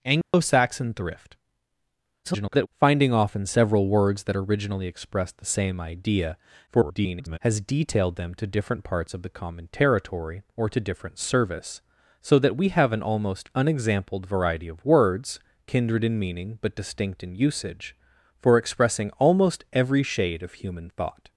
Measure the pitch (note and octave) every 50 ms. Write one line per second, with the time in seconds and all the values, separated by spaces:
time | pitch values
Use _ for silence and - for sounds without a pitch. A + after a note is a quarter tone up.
0 | _ B2+ C#3 D#3+ - _ - F3 D#3 - - B2+ B2 A#2+ - - C3 A2+ A2 -
1 | F#2+ E2 D#2+ - - - - _ _ _ _ _ _ _ _ _ _ _ _ _
2 | _ _ _ _ _ - F#3 - G#2 - - C#3+ - - _ _ D3 C#3+ D3 C#3+
3 | C#3 C3 A#2+ A2 G#2+ G#2 - G#2 G2 F#2 - A#2+ A#2 G#2 A2 G#2 G2 F#2+ G#2 G#2
4 | G2+ G2+ G2+ G2+ - - G2 G2 F#2+ G2 G#2 G2+ G2+ G2+ G2+ F#2+ F#2+ F2+ - -
5 | - _ - G2+ F2+ - - _ - - - G#2 G2 F#2+ F#2 F2+ E2+ E2 E2+ F2+
6 | F#2 A2 G#2 F#2+ E2+ D#2+ - _ _ _ - - _ _ - B2 A2+ - F#2+ G#2
7 | G2+ F#2 F2 F2 - E2+ D#2+ E2 - A#2 A2 G#2+ G2+ - C#3 D3 D#3+ - - G#2+
8 | F#2 F2+ F2 G2 F2+ F2 F2+ - A2+ G2 F#2 G#2 - - A#2+ - - - F#2+ F2
9 | E2 - - F#2 F2+ F2+ _ - F2+ E2+ E2+ E2+ E2 - - - C#3+ C#3+ B2 G2
10 | - - F#2+ F2 D#2+ D#2+ E2 F#2+ - _ _ - A2+ G#2+ - B2 G2 G2 F2 -
11 | - F2+ - - - - - B2+ A#2 F#2 E2+ D#2+ - - - - _ _ _ _
12 | _ _ _ _ _ - D3 C#3 B2 - G2 C#3 F#3+ G3 F3 E3+ D3 A#2+ A2 A2
13 | - G#2+ A2 G#2+ G#2 G2+ F#2+ - - - _ C3 C3+ D#3 D#3+ C3+ A2 A2 G#2 G2
14 | F#2 - - G2 F#2 F#2 G2+ F#2 F2+ E2+ E2 D#2+ E2 E2 D#2+ F2 _ C3+ D#3+ D3
15 | A2+ F#2 F2+ G#2+ C3+ - - - _ _ _ _ _ - - B2+ A#2+ A2+ A2+ A2+
16 | A2+ A2+ A2+ G#2+ G2 F#2 F2 F2 F2+ G#2 A2+ A2 - G#2+ - - G2+ - - -
17 | G#2 G2 F#2 - - F2+ F2+ G2 C3 D3 - - - F2 E2 - - - - _
18 | _ _ _ _ _ _ _ _ - B2+ A#2+ A#2 - - - - B2 A#2 - -
19 | G#2 G2+ - _ C3+ D#3 F3+ F#3+ F#3+ F3+ - - - _ - C3 B2+ B2+ C3+ C#3
20 | C3 - - - G2 F2 E2+ E2 F2+ F2 - - - F#2+ F2 F2 E2 E2+ _ -
21 | F2 E2 - _ _ - _